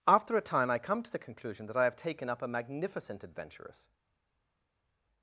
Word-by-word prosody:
After 210 +2 +8
a 215 - +5
time 125 -8 +3
I 120 - +3
come 205 - -1
to - - -16
the - - -4
conclusion 110 -3 -10
that 110 - -5
I 125 - +7
have 125 - +4
taken 160 -6 -5
up 120 0 -2
a 130 - -2
magnificent 120 - -5
adventuress." 85 -7 -14
125 Hz, 185 wpm, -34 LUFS, 120-180 Hz, -, After